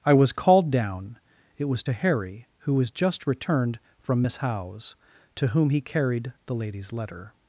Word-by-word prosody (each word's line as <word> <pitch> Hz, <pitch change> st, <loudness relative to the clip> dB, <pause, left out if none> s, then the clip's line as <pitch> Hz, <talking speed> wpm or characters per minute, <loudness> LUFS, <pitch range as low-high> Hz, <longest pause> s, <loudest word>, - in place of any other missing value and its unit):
I 145 Hz, -, +6 dB
was 135 Hz, -2 st, +7 dB
called 185 Hz, -4 st, +6 dB
down: 105 Hz, -3 st, -3 dB, 0.4 s
it 145 Hz, -, -2 dB
was 130 Hz, -6 st, -2 dB
to 135 Hz, -, -3 dB
Harry, 120 Hz, -, -1 dB
who 140 Hz, -, -2 dB
was 130 Hz, -3 st, +2 dB
just 175 Hz, -, -1 dB
returned 125 Hz, -4 st, -1 dB, 0.2 s
from 125 Hz, -2 st, 0 dB
Miss 125 Hz, -1 st, 0 dB
Howe's, 105 Hz, -4 st, -6 dB, 0.4 s
to 140 Hz, -2 st, +1 dB
whom 155 Hz, +2 st, +3 dB
he 145 Hz, +1 st, +2 dB
carried 125 Hz, -4 st, -2 dB
the 125 Hz, -, -4 dB
lady's 100 Hz, -4 st, -7 dB
letter. 105 Hz, -3 st, -9 dB
125 Hz, 175 wpm, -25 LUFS, 110-140 Hz, 0.4 s, was